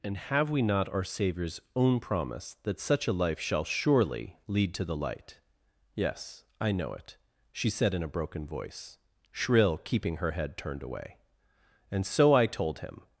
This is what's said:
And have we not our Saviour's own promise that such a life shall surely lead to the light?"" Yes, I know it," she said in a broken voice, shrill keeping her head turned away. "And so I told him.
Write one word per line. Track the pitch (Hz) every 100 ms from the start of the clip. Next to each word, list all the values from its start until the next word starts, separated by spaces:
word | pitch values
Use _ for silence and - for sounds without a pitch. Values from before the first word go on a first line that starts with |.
And | 104 98
have | - 139 151
we | 147
not | 110 101 95
our | 98
Saviour's | 92 - 95 87 85 - _
own | 127 127 123
promise | - 95 65 57 - -
that | 104 95
such | - 143 -
a |
life | 92 85 78
shall | - 78
surely | 78 - 147 139 87 58 58 - -
lead | 101 95
to | -
the | 87
light?"" | 76 71 55 - - _ _ _ _ _
Yes, | - 90 - - - _ _
I | 110
know | 95 67
it," | 50 - - _ _ _
she | - 113
said | - 110
in | 87
a | 80
broken | 85 78 80 73
voice, | 73 50 - - - _ _ _
shrill | - - 117 101 80
keeping | - 117 87 78
her | 85
head | 78 76 -
turned | - 69
away. | 65 55 - - _ _ _ _ _ _ _
"And | 98
so | 95 - 147
I | 135 113
told | - 82 -
him. | - - - _